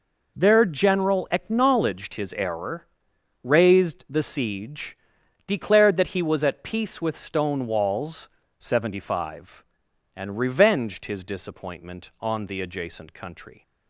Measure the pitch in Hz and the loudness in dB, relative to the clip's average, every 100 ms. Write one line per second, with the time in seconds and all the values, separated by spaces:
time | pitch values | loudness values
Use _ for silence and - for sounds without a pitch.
0 | _ _ _ - 190 220 214 139 202 196 | _ _ _ 2 4 6 4 2 2 4
1 | 190 190 - 185 - 226 269 254 123 92 | 2 0 0 -4 -2 2 4 4 2 -2
2 | 98 - 95 - 92 82 95 165 _ _ | -10 -8 -6 -4 -4 -4 -8 -10 _ _
3 | _ _ _ _ 123 151 180 185 175 - | _ _ _ _ 2 6 8 6 4 -4
4 | - 143 147 - 113 98 113 151 - - | -4 -4 -2 -4 -4 -4 -10 -12 -14 -16
5 | _ _ _ _ - 196 - 214 208 175 | _ _ _ _ -8 -8 4 6 6 4
6 | 180 185 165 151 143 - - 220 214 - | 0 0 0 2 0 -2 -6 -4 -4 -4
7 | 165 - - 156 147 143 120 110 101 104 | -6 -6 -4 -2 0 -2 -2 0 0 -2
8 | 151 160 - _ _ _ - 120 110 95 | -6 -10 -16 _ _ _ -2 -2 -2 -8
9 | - 92 80 78 82 - _ _ _ _ | -4 -4 -4 -10 -20 -20 _ _ _ _
10 | _ - 98 101 127 131 214 175 113 90 | _ -12 -10 -4 -4 4 4 4 -4 -8
11 | - 101 92 95 - - 92 82 82 90 | -8 -8 -6 -10 -10 -12 -12 -12 -12 -14
12 | - _ 113 110 98 95 92 92 85 - | -16 _ -4 -4 -6 -8 -8 -8 -10 -12
13 | 80 - 92 85 - - _ _ | -18 -16 -16 -14 -20 -20 _ _